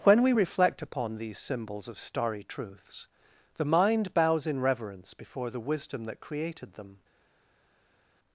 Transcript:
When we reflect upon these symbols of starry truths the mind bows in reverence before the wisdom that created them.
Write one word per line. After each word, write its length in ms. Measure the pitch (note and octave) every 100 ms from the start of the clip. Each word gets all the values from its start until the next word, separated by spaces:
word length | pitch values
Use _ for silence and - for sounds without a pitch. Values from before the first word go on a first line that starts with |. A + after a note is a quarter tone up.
When 200 | - A3
we 100 | B3+
reflect 500 | A#3 F3+ - F3+ -
upon 360 | D3 - A2+ A2
these 220 | A2+ G2+
symbols 500 | - B2 G#2+ G#2 A2
of 100 | G#2+
starry 460 | - C#3 A#2 G#2+
truths 640 | G2 - G#2 G2 - - - _ _ _ _ -
the 80 | D3
mind 480 | E3 G3+ A3+ G3+
bows 320 | F3 D#3+ E3 D#3
in 140 | C#3
reverence 560 | C3 B2 G#2+ F#2+ F2 -
before 340 | - C#3 B2
the 100 | A#2
wisdom 460 | A#2 D3+ - B2 A2
that 140 | -
created 560 | - D3 E3 D#3+ A2 G2+
them. 240 | G2 G2 _ _ _ _ _ _ _ _ _ _ _ _ _